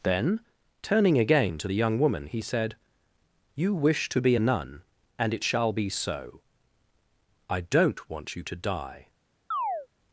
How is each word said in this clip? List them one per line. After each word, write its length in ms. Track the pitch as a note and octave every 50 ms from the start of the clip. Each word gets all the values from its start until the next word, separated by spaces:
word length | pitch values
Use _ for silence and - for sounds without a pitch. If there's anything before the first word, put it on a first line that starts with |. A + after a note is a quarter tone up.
| -
Then, 360 | F#2+ F2+ F#2 A2 D#3+ G#3+ A3+ _ _ _ _ _ _ _ _
turning 360 | - - G#3 A3 G#3 F#3 D#3
again 400 | B2+ A2+ A2+ D#3 D3 A2+ F2+ D#2+ D2+
to 80 | -
the 100 | F#2+ F#2+
young 240 | G#2 A#2 A2+ A2 A#2
woman, 280 | D3 C#3+ G2+ D2+ C#2+
he 140 | D2+ - A2+
said, 340 | G#2 - - A#2 A2+ A2 - _ _ _ _ _ _ _ _ _ _ _ _ _ _ _ _
"You 180 | C#3 E3 G3+ G#3
wish 360 | E3 C#3 D3+ D3+ - - -
to 120 | - C#3
be 140 | B2+ C3
a 60 | B2 A2+
nun, 440 | G#2+ B2+ B2+ F2 C#2 C2 C#2 C#2+ _ _ _ _ _ _ _ -
and 140 | A#2 A2
it 120 | A2+ G#2 -
shall 280 | - - A#2+ A#2 A2+
be 180 | G2+ A2 G#2 G2
so. 500 | - - - G#2 D#2+ C#2 C2 A#1+ - - _ _ _ _ _ _ _ _ _ _ _ _ _ _ _ _ _ _ _ _ _ -
I 120 | F#2 F#2
don't 480 | F2 - - D#3 F#3 D3 - - - _
want 260 | D#2+ D#2 C#2+ - -
you 60 | F2+ E2
to 120 | - -
die." 520 | F2 - G#2 F#2+ E2 C#2+ C2+ C2 B1+ B1 _ _ _ _ _ _ _ _ _ - C6+ B5 G#5 F#5 D#5+ C5+ _ _ _ _ _